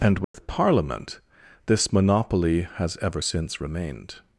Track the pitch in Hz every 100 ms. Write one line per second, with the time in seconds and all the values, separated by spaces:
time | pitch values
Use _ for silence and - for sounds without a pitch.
0 | 113 95 98 - - - 196 131 73 55
1 | 50 - _ _ - - - 110 - 101
2 | 98 104 113 95 85 82 85 - 85 -
3 | 95 80 - 87 80 - 73 82 82 60
4 | 50 - _